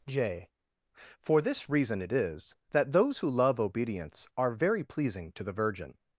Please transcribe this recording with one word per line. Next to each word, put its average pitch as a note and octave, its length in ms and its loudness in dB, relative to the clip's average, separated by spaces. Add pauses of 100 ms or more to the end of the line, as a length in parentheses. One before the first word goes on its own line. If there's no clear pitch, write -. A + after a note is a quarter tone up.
J A2 420 -2 (460)
For - 460 0
this C4 280 -4
reason A#2 320 2
it F2+ 100 -6
is, F#2 440 -2 (160)
that C#3+ 200 2
those A#3+ 280 4
who D#3+ 120 -2
love B2 300 4
obedience G#2 680 -4 (100)
are B2+ 140 2
very E3+ 320 0
pleasing F#2+ 500 -4
to - 100 -10
the G2 80 -4
Virgin. F#2 460 -4 (200)